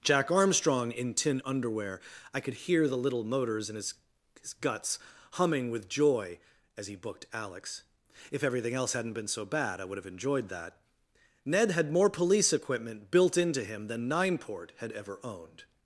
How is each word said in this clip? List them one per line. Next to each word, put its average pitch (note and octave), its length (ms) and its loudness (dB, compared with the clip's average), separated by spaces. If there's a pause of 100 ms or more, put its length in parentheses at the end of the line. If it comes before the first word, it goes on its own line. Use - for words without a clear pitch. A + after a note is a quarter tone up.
Jack C#3+ 300 4
Armstrong D#3+ 600 4
in A#2+ 220 -4
tin C3 320 0
underwear. A2 560 -2 (320)
I C#3 60 -2
could B2+ 160 -6
hear E3 320 2
the C3 100 0
little B2 260 0
motors A2 460 -2
in G#2+ 60 -8
his G#2 180 -6 (480)
his - 140 -12
guts - 420 -4 (360)
humming D3+ 360 2
with A2+ 180 -4
joy A2+ 520 2 (360)
as G#2 120 -8
he G#2 80 -10
booked G2 360 -10
Alex. G2+ 520 -10 (480)
If C#3 120 -2
everything B2 300 0
else C3 200 0
hadn't A#2 200 -4
been G#2 140 -6
so G#2 180 -4
bad G#2 340 -2
I G2 60 -6
would G2 140 -6
have F#2+ 80 -12
enjoyed A2 420 -2
that. E2+ 280 -10 (680)
Ned G3 260 2
had D#3 220 2
more F#3+ 160 6
police F#3 420 4
equipment A2+ 600 -4
built F3+ 260 6
into E3 260 2
him G#2+ 240 -8
than A#2 200 -4
Nineport D3 680 -2
had A2+ 140 -8
ever G2+ 320 -10
owned. F#2 420 -12 (200)